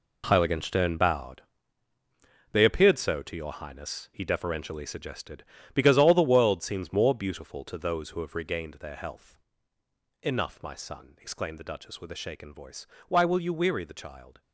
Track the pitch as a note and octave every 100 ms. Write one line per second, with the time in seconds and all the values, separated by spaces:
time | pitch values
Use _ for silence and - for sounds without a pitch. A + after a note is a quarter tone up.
0 | _ _ - F#2+ E2+ D#2+ - F#2+ F2+ E2
1 | F2+ D2+ B1+ B1+ _ _ _ _ _ _
2 | _ _ _ _ _ G#2+ G#2+ - G3 D3+
3 | - D2+ - E2+ D2+ - D2+ C2 D2 -
4 | - - F2 F2 F2 D#2+ D2+ D2+ D2 -
5 | D2 C#2 - D2+ - - - - C#3 C3+
6 | D3+ F3 D3 B2+ A2+ F#2+ - G2 F2+ G2
7 | B2 B2 G2 F2 D#2 D2 - F2 E2+ E2
8 | D#2 E2 D#2 E2+ E2 E2+ D#2+ - D2+ C#2+
9 | E2+ - _ _ _ _ _ _ _ _
10 | _ _ D3+ B2 E2+ - D#2 C#2+ - E2
11 | C2+ C#2 - - E2+ D#2+ E2 D2+ - -
12 | E2+ F2+ - D#2 D2+ D2 C2+ - - -
13 | - F3+ F3 F3+ F3 E3 F3+ B2 E2 -
14 | D#2 C2+ B1+ - _